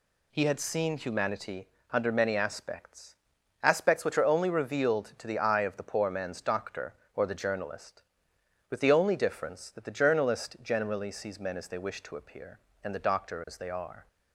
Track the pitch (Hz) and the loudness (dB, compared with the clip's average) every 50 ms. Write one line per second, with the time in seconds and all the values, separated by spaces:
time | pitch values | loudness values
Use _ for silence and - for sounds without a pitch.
0 | _ _ _ _ _ _ _ 156 147 147 143 - - - - 160 160 160 156 139 | _ _ _ _ _ _ _ 2 2 2 2 0 -4 -4 -2 0 0 0 -2 -2
1 | - 131 110 107 98 98 101 98 - - 95 92 95 _ _ _ _ _ - 123 | -4 -2 0 0 0 0 -2 -4 -6 -8 -8 -10 -10 _ _ _ _ _ 0 2
2 | 117 117 113 117 113 113 107 101 104 104 - - _ - - - - _ _ - | 2 2 2 4 2 4 4 2 0 0 -2 -6 _ -10 -10 -10 -12 _ _ -20
3 | - - _ _ _ _ _ _ _ _ _ _ - 143 160 - - - 160 - | -20 -20 _ _ _ _ _ _ _ _ _ _ 4 4 4 6 4 4 4 4
4 | - 160 - 156 - 147 151 165 180 185 170 160 139 120 143 143 131 123 110 107 | 0 0 2 4 4 4 4 4 2 2 0 0 0 0 0 2 4 4 2 2
5 | 101 - - - - 110 110 107 107 110 107 104 104 95 - - 98 - - 110 | 0 -8 -18 -14 -8 -6 -2 0 2 4 4 4 2 0 -2 -6 -12 -2 0 2
6 | 104 98 92 95 92 90 87 - _ - 110 107 - - - 71 62 - - _ | 2 2 0 -4 -6 -6 -8 -4 _ -2 -2 -2 -2 -6 -8 -8 -8 -8 -10 _
7 | _ _ _ - 104 92 98 - - 98 95 95 87 73 80 92 - - _ - | _ _ _ -2 0 0 -2 -4 -2 -2 -2 -2 -6 -8 -10 -14 -16 -20 _ -20
8 | _ _ _ _ _ _ _ _ _ _ _ _ _ _ 131 117 143 139 143 160 | _ _ _ _ _ _ _ _ _ _ _ _ _ _ -4 2 6 6 6 6
9 | 185 208 190 - 123 98 - - - 80 90 - - - _ - - 113 110 - | 6 2 2 2 0 -2 0 -4 -10 -10 -10 -12 -16 -16 _ -12 -12 -12 0 4
10 | 143 143 160 160 139 123 113 - - - - - - - 120 110 107 104 107 101 | 4 4 6 4 4 2 0 0 -4 -12 -14 -16 -4 -2 0 0 0 -2 -2 -4
11 | 101 101 95 - - 107 95 92 101 95 90 90 85 - 92 90 92 98 92 - | -4 -6 -8 -8 -10 -10 -10 -6 -6 -6 -6 -6 -8 -8 -10 -6 -6 -6 -8 -8
12 | - - - 73 - - - - 69 92 - _ _ _ _ _ - 107 95 95 | -12 -10 -12 -12 -12 -14 -18 -16 -16 -16 -18 _ _ _ _ _ -8 -8 -8 0
13 | - 104 98 95 - - 92 85 82 - - - 90 90 90 90 87 - - - | 0 2 2 2 -2 -6 -10 -10 -10 -12 -12 -10 -8 -6 -6 -6 -8 -8 -12 -18
14 | - _ _ _ _ _ | -20 _ _ _ _ _